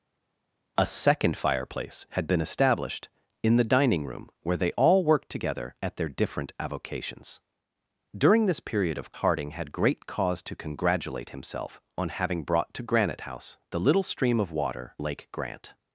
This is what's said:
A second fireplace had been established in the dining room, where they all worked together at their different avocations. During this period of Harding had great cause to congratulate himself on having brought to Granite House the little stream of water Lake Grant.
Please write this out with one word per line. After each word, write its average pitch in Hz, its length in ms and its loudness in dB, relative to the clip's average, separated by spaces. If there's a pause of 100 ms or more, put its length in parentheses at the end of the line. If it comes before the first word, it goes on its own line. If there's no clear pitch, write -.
(800)
A 95 60 4
second - 540 2
fireplace 65 720 -4
had 85 160 -2
been 80 140 4
established 87 680 0 (340)
in 113 140 6
the 113 140 2
dining 123 340 4
room, 57 240 -8 (140)
where 87 140 0
they 87 160 0
all 175 300 4
worked 151 280 2
together 67 500 -4
at 92 160 -4
their 80 120 0
different 73 500 -2
avocations. - 840 -8 (720)
During 190 300 6
this 180 140 0
period 90 400 0
of - 160 -12
Harding 78 360 0
had 80 220 -8
great 110 340 0
cause 90 360 -2
to - 120 -8
congratulate 78 760 -2
himself 62 500 -8 (160)
on 92 100 0
having 87 380 -2
brought 82 300 0
to 120 80 -8
Granite 113 380 0
House - 360 -10 (140)
the 85 100 -2
little 160 220 4
stream 120 360 0
of 87 140 -2
water 62 460 -4
Lake 73 320 -6
Grant. - 440 -8 (200)